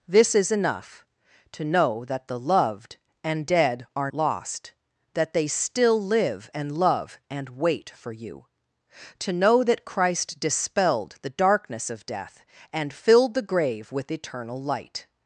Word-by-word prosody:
This 225 +5 +6
is 200 -1 +4
enough: 200 -6 -2 0.5
To - - -9
know 150 -8 +2
that 130 0 -6
the 125 -1 -6
loved 115 - 0 0.3
and 155 -1 -3
dead 135 -8 +2
are 140 0 -2
lost; 150 0 -3 0.4
that 160 0 -1
they 155 - +1
still 225 - +2
live 195 - -1
and 145 0 -6
love 180 +1 +1
and 140 -1 -7
wait 155 +5 -1
for 120 - -13
you. 110 -11 -14 0.7
To 190 - -3
know 210 +7 +5
that 240 -2 +1
Christ 180 -4 -1
dispelled 155 -4 0
the 135 - -7
darkness 165 - +1
of 110 -3 -12
death - - -10 0.3
and 155 -2 -4
filled 235 +2 +5
the 260 - 0
grave 155 - -2
with 140 +1 -6
eternal 125 -6 -8
light. 140 0 -6
155 Hz, 150 wpm, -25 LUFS, 130-190 Hz, 0.7 s, This